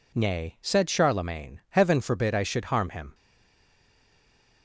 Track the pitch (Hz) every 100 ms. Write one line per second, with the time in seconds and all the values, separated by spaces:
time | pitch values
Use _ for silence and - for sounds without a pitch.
0 | _ 127 104 87 82 _ - 202 180 -
1 | 156 104 87 80 67 69 _ 190 185 147
2 | - 110 110 101 98 123 - 123 90 82
3 | 73 _ _ _ _ _ _ _ _ _
4 | _ _ _ _ _ _